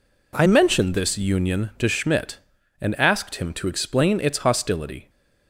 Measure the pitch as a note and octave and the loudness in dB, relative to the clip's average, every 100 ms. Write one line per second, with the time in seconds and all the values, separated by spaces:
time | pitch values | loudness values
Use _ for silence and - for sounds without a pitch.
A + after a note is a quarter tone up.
0 | _ _ _ - F3 A#3+ F4+ - F#2+ F#2 | _ _ _ 2 4 6 4 2 0 0
1 | F#2 - G2 F#2+ F#2 F#2 G#2+ - A#2 - | -2 -2 0 2 2 -2 -4 -2 -2 0
2 | D#3 D#3 - - _ _ _ _ G#2 - | 0 -2 -2 -16 _ _ _ _ -4 2
3 | D3 G3+ - - - - F#2+ - - B2+ | 2 0 -6 -8 -8 -4 -6 -6 -2 0
4 | E3 G#3+ D3 - B2+ A#2+ - E2+ D2 C2 | 2 2 -2 -2 -2 -2 -2 -4 -4 -12
5 | - _ _ _ | -16 _ _ _